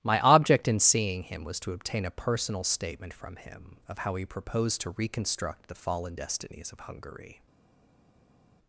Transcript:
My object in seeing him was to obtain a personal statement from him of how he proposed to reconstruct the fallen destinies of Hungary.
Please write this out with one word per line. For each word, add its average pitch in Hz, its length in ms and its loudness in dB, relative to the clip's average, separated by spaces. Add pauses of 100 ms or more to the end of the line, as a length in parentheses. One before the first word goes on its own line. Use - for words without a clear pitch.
My 110 180 4
object 147 460 8
in 110 120 4
seeing 98 440 4
him 85 200 -10
was - 160 -8
to - 140 -6
obtain 95 320 -4
a 87 60 -4
personal 117 520 -2
statement 85 500 -4
from - 220 -12
him - 420 -16 (100)
of - 120 -10
how 98 160 -2
he 95 100 -4
proposed 113 560 -2
to - 80 -6
reconstruct 101 800 -4
the 90 80 -12
fallen 87 400 -4
destinies - 580 -8
of - 100 -20
Hungary. - 600 -16 (1300)